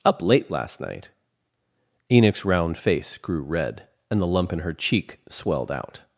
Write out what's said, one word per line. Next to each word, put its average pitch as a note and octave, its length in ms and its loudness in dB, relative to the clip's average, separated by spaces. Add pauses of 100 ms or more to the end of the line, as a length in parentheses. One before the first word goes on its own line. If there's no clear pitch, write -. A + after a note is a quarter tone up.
up - 160 2
late G#2 300 2
last C2 280 -6
night?" - 300 -12 (1000)
Enoch's A2+ 320 6
round F2 340 0
face - 420 -2
grew E2 240 -4
red, C#2 420 -6 (260)
and G#2 120 0
the F2+ 60 0
lump F2+ 260 0
in E2 80 -4
her E2 120 -6
cheek - 460 -4 (100)
swelled C#2 420 -4
out. C2 300 -10 (160)